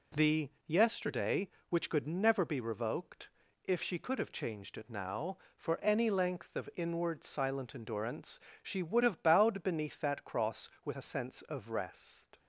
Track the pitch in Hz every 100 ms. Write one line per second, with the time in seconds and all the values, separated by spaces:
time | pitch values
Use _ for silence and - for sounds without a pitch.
0 | _ 147 151 156 143 _ - 160 226 -
1 | - 117 104 139 196 _ _ 170 - 156
2 | 123 175 214 220 151 143 113 107 113 139
3 | - - - _ _ _ - 180 - 175
4 | - 262 151 - 127 107 95 - - 107
5 | 92 104 165 185 - _ - 160 208 214
6 | 233 190 180 180 - 143 113 - 170 170
7 | 170 156 - - 135 135 127 131 113 107
8 | 113 156 - - - - - 190 165 226
9 | 240 180 165 175 226 190 185 165 151 -
10 | 147 143 - 123 110 113 - - - 139
11 | - 147 123 - - 143 104 110 92 -
12 | - - - -